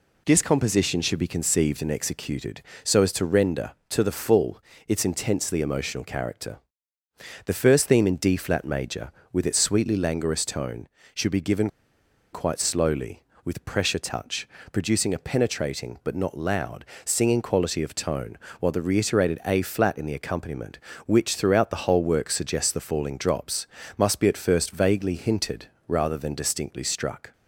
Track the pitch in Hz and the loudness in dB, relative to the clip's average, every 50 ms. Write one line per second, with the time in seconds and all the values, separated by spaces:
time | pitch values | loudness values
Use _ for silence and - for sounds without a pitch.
0 | _ _ _ _ _ - 151 165 - - 156 139 123 107 95 101 90 - - 85 | _ _ _ _ _ 4 4 4 6 2 2 2 4 4 4 2 2 2 0 0
1 | 82 - 95 80 87 85 - 85 80 - - 90 80 76 73 - 80 78 73 - | 0 0 0 -2 -2 -2 -2 -2 -2 2 2 4 4 2 2 0 -2 -4 -2 -4
2 | - - - - - - 73 65 - 55 - - - - - - - - - 107 | -4 -6 -8 -8 -6 -6 -6 -4 -6 -8 -10 -12 -18 -20 -20 -10 -4 4 4 4
3 | 98 95 - - 95 82 90 101 101 92 82 - 53 - - _ _ _ - - | 4 4 2 -2 0 4 4 4 4 4 0 -2 -6 -8 -10 _ _ _ 0 0
4 | 107 98 - - - - 113 98 82 58 50 - _ - - - _ - 107 - | 0 0 0 -4 4 4 6 6 6 0 -6 -12 _ -20 -20 -20 _ -2 -2 0
5 | - 95 85 - - - 101 92 - - 92 80 76 71 67 67 67 - - 65 | 0 -2 -2 -2 0 0 0 0 0 -2 -2 0 0 0 -2 -2 -4 -4 -6 -8
6 | 64 - - 69 62 58 50 _ - 53 53 - _ _ _ _ _ _ _ _ | -8 -6 -6 -4 -4 -4 -6 _ -12 -14 -14 -14 _ _ _ _ _ _ _ _
7 | _ _ _ _ - - - - - - 95 - - 127 135 147 - - 135 117 | _ _ _ _ -18 -18 -18 -12 -6 -4 -4 4 6 6 6 6 6 4 6 6
8 | 107 95 92 85 - 95 92 87 - - 87 76 - 76 71 69 65 62 - - | 6 4 2 2 2 2 2 2 0 0 -2 0 0 -4 -4 -4 -4 -6 -8 -10
9 | 57 - _ _ _ _ - 90 85 87 - - - - 101 107 107 92 107 98 | -10 -12 _ _ _ _ -2 0 0 0 0 0 0 2 2 2 2 2 0 0
10 | 87 82 82 82 80 80 80 - - - - 80 67 62 58 58 50 _ _ _ | 0 0 0 0 0 -2 -2 -2 -4 -4 -4 -4 -4 -4 -6 -10 -14 _ _ _
11 | - - _ - - 104 85 98 80 - 104 95 107 104 _ _ _ _ _ _ | -20 -14 _ -2 -2 0 0 0 0 0 0 2 0 -2 _ _ _ _ _ _
12 | _ _ _ _ _ _ - - - 85 78 - - - - 85 82 80 76 67 | _ _ _ _ _ _ -10 -2 -2 -2 -2 0 -4 -2 2 2 2 2 2 0
13 | 62 52 - _ _ _ _ _ _ 87 85 - _ - - 104 90 - - 85 | -4 -8 -12 _ _ _ _ _ _ -8 -8 -6 _ -2 -2 0 0 0 -2 -2
14 | - - - 58 - - - - - _ - - - - - 104 80 107 110 - | -6 -6 -8 -8 -6 -6 -10 -10 -10 _ -20 -20 -20 -4 -4 -4 0 2 0 2
15 | - 107 90 82 _ - - 127 123 - - - 78 71 67 - - 60 60 - | 2 0 -2 -2 _ -2 2 2 2 2 0 -4 -4 -4 -4 -6 -10 -12 -14 -6
16 | _ - - 90 95 85 - 71 80 90 101 92 69 58 57 - - - - - | _ -6 -2 -2 -4 -4 -4 -4 -2 -2 -2 -2 -2 -6 -10 -14 -16 -18 -20 -12
17 | - - - - 117 117 117 120 - - - 95 87 85 - 85 78 71 - - | -6 -4 0 2 2 2 2 0 0 2 2 2 2 0 -2 -4 -4 -4 -4 -6
18 | - - 76 67 60 55 - - - - - - - 87 80 92 82 90 95 104 | -4 -4 -4 -4 -6 -8 -12 -16 -18 -20 -8 -2 -2 0 0 0 -2 2 0 2
19 | 107 - - 104 92 85 82 - - 95 98 95 95 - - - 113 101 - - | 0 2 2 2 2 2 0 -2 -2 0 0 0 0 -2 0 2 2 2 2 -2
20 | 76 76 73 67 - - 87 87 - 82 73 64 57 50 - - - - - - | -6 -6 -6 -6 -6 -4 -6 -4 -4 -6 -8 -8 -10 -12 -14 -20 -20 -20 -20 -14
21 | - - 107 117 - - - - - 95 95 110 113 - - - - - 92 87 | -2 4 4 4 4 2 -2 0 2 4 4 4 2 0 -2 -4 2 4 4 4
22 | 85 82 82 76 - - - - 73 - - 76 - - - 80 - - 80 76 | 4 2 0 0 0 -2 -4 -4 -4 -4 -2 -2 -2 -2 -2 -4 -4 -4 -4 -2
23 | 73 71 69 65 - 90 78 - - - - - - _ - - - - - - | -2 -4 -6 -2 0 0 0 0 -4 -6 -8 -8 -8 _ -16 -18 -18 -14 0 2
24 | 101 101 - - 110 101 - - - - 90 82 - - - 85 95 95 104 98 | 2 2 4 4 2 2 2 2 2 2 2 2 2 -2 -2 0 2 2 2 0
25 | 98 95 87 82 - 117 110 101 - - 65 55 - - _ _ _ - 82 80 | 0 -4 -4 -2 0 0 0 0 -2 -4 -6 -10 -10 -20 _ _ _ -2 0 0
26 | 76 78 78 73 73 76 73 73 73 - - - 76 - - - 69 - - - | 0 0 -2 -4 -4 -6 -6 -4 -4 -4 -4 -4 -6 -8 -8 -8 -6 -6 -4 -4
27 | - 67 58 - - - _ _ _ | -4 -6 -6 -8 -16 -20 _ _ _